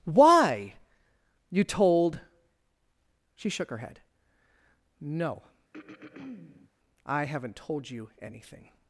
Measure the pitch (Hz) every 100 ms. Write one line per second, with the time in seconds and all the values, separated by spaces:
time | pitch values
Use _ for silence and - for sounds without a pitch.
0 | - 170 302 339 214 110 101 - _ _
1 | _ _ _ _ _ 180 196 - 190 170
2 | 170 170 - _ _ _ _ _ _ _
3 | _ _ _ _ 208 - 175 113 117 -
4 | _ _ _ _ _ _ _ _ _ _
5 | 147 156 165 110 _ _ _ - - -
6 | 302 - 269 220 160 - _ _ _ _
7 | - 143 143 151 120 98 - 151 127 120
8 | 110 _ 107 110 - 107 98 _